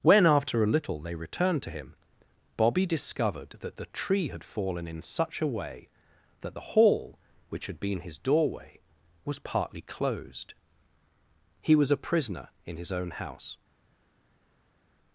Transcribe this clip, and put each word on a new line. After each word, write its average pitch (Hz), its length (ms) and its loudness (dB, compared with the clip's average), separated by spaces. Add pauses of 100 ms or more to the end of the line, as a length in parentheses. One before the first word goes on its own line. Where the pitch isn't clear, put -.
When 185 220 8
after 143 380 4
a 104 60 4
little 110 300 0
they 82 140 -6
returned 143 500 -2
to - 80 -8
him, 78 260 -10 (640)
Bobby 127 280 4
discovered 104 720 -2
that - 180 -8
the 92 80 -8
tree 190 420 -2
had 82 160 -10
fallen 90 440 -4
in 82 140 -8
such - 380 -2
a 160 80 0
way 82 420 -6 (520)
that 90 160 -8
the - 180 -12
hall 139 460 4 (300)
which - 180 -8
had 87 120 -10
been 101 220 -2
his 82 160 -12
doorway 135 640 -2 (440)
was 143 140 -6
partly - 440 -4
closed. 87 720 -6 (1040)
He 156 140 6
was 143 160 4
a 139 60 4
prisoner 113 520 -2 (160)
in 85 120 -8
his 87 140 -4
own 90 200 -2
house. - 480 -10 (1600)